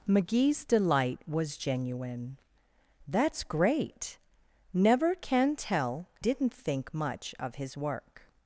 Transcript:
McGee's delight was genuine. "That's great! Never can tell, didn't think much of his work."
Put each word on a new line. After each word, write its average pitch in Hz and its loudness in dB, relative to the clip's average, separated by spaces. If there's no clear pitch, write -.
McGee's 220 2
delight 151 2
was 156 -4
genuine. 127 -4
"That's 226 0
great! 202 0
Never 247 4
can 277 0
tell, 147 -2
didn't 262 0
think - -4
much 151 -6
of 123 -8
his 135 -8
work." - -8